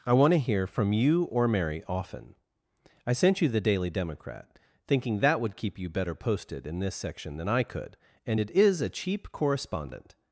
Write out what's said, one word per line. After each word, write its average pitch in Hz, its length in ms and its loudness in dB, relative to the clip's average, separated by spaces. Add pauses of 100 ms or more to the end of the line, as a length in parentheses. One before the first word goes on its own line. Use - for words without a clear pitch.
I 123 100 2
want 139 200 6
to 170 60 4
hear 104 260 2
from 101 280 0
you 151 320 4
or 120 220 2
Mary 82 400 0
often. 90 460 -6 (720)
I 123 80 0
sent 185 260 2
you 170 100 2
the 110 120 2
Daily 92 300 2
Democrat, 78 680 -6 (300)
thinking 123 320 0
that 139 220 2
would 107 160 -4
keep 104 200 -4
you 90 120 -6
better 87 240 -2
posted 80 520 -4
in 85 140 -6
this 95 160 -4
section 78 400 -8
than 85 140 -6
I 120 140 0
could, - 340 -10 (260)
and 110 160 -2
it 107 140 -2
is 190 280 4
a 104 100 -2
cheap - 420 -6
correspondent. 78 840 -4 (180)